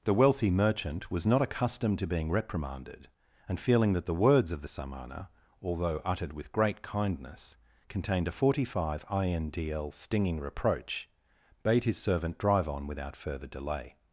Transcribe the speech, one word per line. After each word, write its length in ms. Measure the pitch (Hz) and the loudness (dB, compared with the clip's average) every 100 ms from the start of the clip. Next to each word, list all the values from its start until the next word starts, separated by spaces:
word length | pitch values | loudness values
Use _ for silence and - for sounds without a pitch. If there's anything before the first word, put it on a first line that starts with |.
The 120 | - | 2
wealthy 340 | 101 135 131 101 | 6 6 6 2
merchant 640 | 90 107 107 85 80 - | 4 4 2 -4 -6 -4
was 160 | 87 95 | 0 2
not 160 | 127 | 2
accustomed 560 | 131 - 123 - 110 95 | 2 0 -2 0 0 0
to 80 | 92 | 0
being 240 | 85 78 | 0 0
reprimanded, 760 | 95 - 87 71 67 65 - - _ _ _ - | 0 0 -4 -4 -8 -12 -16 -20 _ _ _ -6
and 120 | 92 | -2
feeling 340 | - 120 110 | 4 6 6
that 140 | 90 85 | 2 0
the 120 | 85 | 2
words 320 | 113 143 87 | 6 6 4
of 120 | 80 | -4
the 60 | 71 | -6
samana, 640 | - 69 67 64 62 98 _ _ _ | -6 -8 -10 -10 -10 -12 _ _ _
although 400 | 92 85 87 78 | -4 0 0 0
uttered 280 | 95 90 80 | -2 -4 -4
with 200 | 76 - | -8 -6
great 300 | 107 107 - | 0 0 0
kindness, 760 | - 104 104 78 64 - - - _ _ _ | -4 -2 0 -2 -6 -14 -16 -18 _ _ _
contained 400 | 101 87 92 85 | -4 0 0 0
a 20 | |
forty 420 | - 135 139 127 | 2 2 2 -2
five 320 | - 78 76 - | -2 -2 -4 -4
I 180 | 98 95 | 0 0
N 220 | 85 78 | 0 -2
D 240 | 80 78 | -4 -4
L 180 | 78 76 | -4 -4
stinging 480 | - - 107 95 80 | -4 -2 0 0 -2
reproach, 720 | 69 - 117 69 - - - _ _ _ _ _ | -6 -2 0 0 -4 -10 -10 _ _ _ _ _
bade 180 | 110 120 | 2 4
his 140 | 120 98 | 2 0
servant 420 | - 87 82 82 | 0 0 0 0
drive 300 | 101 101 76 | 2 2 2
on 180 | 71 71 | -4 -6
without 300 | 73 69 - | -6 -8 -8
further 320 | 85 69 71 | -8 -6 -8
delay. 480 | 67 71 73 62 _ _ | -8 -4 -6 -6 _ _